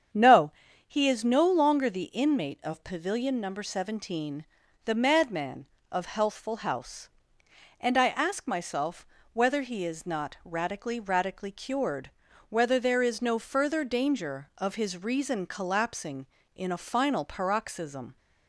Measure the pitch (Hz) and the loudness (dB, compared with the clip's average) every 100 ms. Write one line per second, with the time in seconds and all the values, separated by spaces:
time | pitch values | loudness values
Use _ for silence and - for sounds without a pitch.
0 | _ 208 240 226 151 _ _ _ _ 294 | _ 6 10 10 8 _ _ _ _ 2
1 | 277 247 240 262 349 359 294 294 262 185 | 2 2 2 4 4 6 4 4 0 -2
2 | 175 196 294 277 143 - 151 160 - 180 | -6 0 2 2 -2 -6 -8 -8 -8 -6
3 | 175 226 262 254 190 190 202 196 185 214 | -4 -2 -2 -2 -4 -6 -6 -4 -4 -6
4 | - 170 151 143 156 _ _ _ - 226 | -4 -6 -4 -8 -12 _ _ _ -4 0
5 | 262 311 285 175 135 131 135 _ _ 180 | 4 4 2 -2 -6 -8 -16 _ _ -6
6 | 175 - 214 - - 226 202 123 - - | -4 0 0 -2 -8 -6 -4 -4 -6 -18
7 | - _ _ _ _ - - _ 240 254 | -20 _ _ _ _ -20 -20 _ 2 4
8 | 247 226 320 403 - 180 - 147 151 - | 4 2 -2 -2 -4 -4 -2 -2 -4 -6
9 | - _ _ 226 247 285 247 226 170 160 | -20 _ _ 2 2 2 -4 -4 -4 -4
10 | 175 156 147 - 180 165 175 202 240 240 | -4 -4 -4 -8 -8 -4 -2 -4 -4 -6
11 | 196 185 185 185 196 - - 269 220 139 | 0 2 2 -6 -12 -10 -6 -2 -2 -4
12 | 135 _ _ - _ 220 233 262 247 247 | -8 _ _ -20 _ 0 2 2 2 2
13 | 247 220 240 226 - 269 285 320 269 247 | 0 0 -2 -2 -2 0 0 0 -2 0
14 | 277 262 156 135 139 - 196 - 208 180 | 0 0 -2 -8 -12 -6 -6 -2 -4 -4
15 | 208 262 277 226 180 - 180 196 233 - | -2 -2 -2 -4 -4 -6 -2 0 -2 -6
16 | 160 135 135 _ _ - 185 175 - 240 | -8 -10 -12 _ _ -8 -4 -4 -2 0
17 | 285 220 143 - 185 214 - - 156 139 | 2 0 -4 -4 -2 -2 -4 -10 -10 -10
18 | 120 - _ _ | -12 -16 _ _